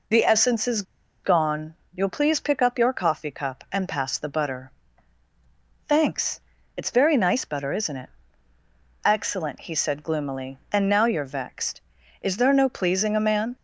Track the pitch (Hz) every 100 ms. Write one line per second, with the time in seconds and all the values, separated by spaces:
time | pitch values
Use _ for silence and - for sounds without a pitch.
0 | _ 226 - 220 254 226 - 220 196 _
1 | _ _ - 175 156 151 156 - _ 185
2 | 190 - 294 311 - 277 247 247 240 262
3 | 175 156 151 - 139 131 - 196 185 151
4 | 131 - 151 156 143 127 127 _ _ _
5 | _ _ _ _ _ _ _ _ - 294
6 | 277 - - - _ _ _ - - 240
7 | 302 285 185 254 - 143 139 180 214 135
8 | 127 - _ _ _ _ _ _ _ _
9 | 196 214 - 190 156 - - 160 - 147
10 | 156 156 143 135 131 135 _ 208 196 202
11 | 233 175 135 139 127 - - - _ _
12 | _ _ 196 196 254 277 262 - 180 185
13 | 214 214 214 214 226 247